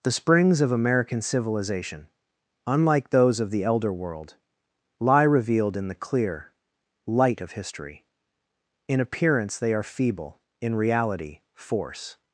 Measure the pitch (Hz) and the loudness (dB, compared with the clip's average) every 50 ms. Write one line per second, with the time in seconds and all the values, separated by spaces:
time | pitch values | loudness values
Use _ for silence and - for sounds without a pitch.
0 | - 131 120 - _ - 165 170 180 185 180 143 147 123 123 117 117 123 123 127 | -2 -2 -2 -2 _ 4 4 6 6 6 4 4 2 2 2 0 2 2 2 2
1 | 120 - 127 117 110 - - 127 113 110 110 107 98 104 101 92 87 - - 76 | 0 0 -4 -6 -4 -2 -2 -2 -2 -2 -4 -4 -4 -4 -4 -6 -6 -8 -14 -14
2 | 78 _ _ _ _ _ _ _ _ _ _ _ _ 120 131 151 160 160 151 143 | -18 _ _ _ _ _ _ _ _ _ _ _ _ -2 0 2 4 4 2 2
3 | 127 _ - 131 123 127 117 104 113 95 107 104 92 113 117 117 110 107 92 87 | 0 _ 4 6 6 6 4 0 -2 -2 -2 -2 0 0 0 0 0 -2 -4 -6
4 | 90 87 82 78 80 78 - _ _ _ _ _ _ _ _ _ _ _ _ _ | -8 -8 -10 -10 -12 -16 -20 _ _ _ _ _ _ _ _ _ _ _ _ _
5 | 113 127 135 143 151 151 147 135 110 113 113 110 107 104 95 101 98 95 92 _ | 2 4 4 6 6 6 4 2 2 2 0 2 2 0 -2 -4 -6 -6 -8 _
6 | - - - 127 110 98 82 76 - - _ _ _ _ _ _ _ _ _ _ | -8 -4 -2 -2 -2 -2 -4 -8 -12 -20 _ _ _ _ _ _ _ _ _ _
7 | _ - 113 123 131 127 117 - 92 87 - 104 95 - - - 73 71 73 - | _ -2 2 2 2 2 0 -4 -8 -12 -10 -12 -12 -12 -12 -12 -14 -14 -16 -18
8 | _ _ _ _ _ _ _ _ _ _ _ _ _ _ _ _ _ - 135 131 | _ _ _ _ _ _ _ _ _ _ _ _ _ _ _ _ _ -4 -2 -2
9 | 127 - - - 170 165 147 123 104 101 - - 117 117 110 107 101 - - - | -2 -4 -4 -2 0 2 2 0 -2 -4 -6 -4 -2 -2 -2 -2 -4 -8 -4 -2
10 | 131 120 104 85 78 71 - _ _ _ _ _ 117 117 113 110 107 113 117 117 | -2 -2 -2 -4 -10 -14 -16 _ _ _ _ _ -6 -4 -2 0 0 2 2 0
11 | 117 110 98 82 80 76 73 _ _ _ _ - - - 120 104 82 65 - - | 0 -2 -4 -6 -8 -12 -14 _ _ _ _ -20 -8 -6 -4 -4 -4 -8 -12 -14
12 | - - - _ _ _ | -16 -16 -18 _ _ _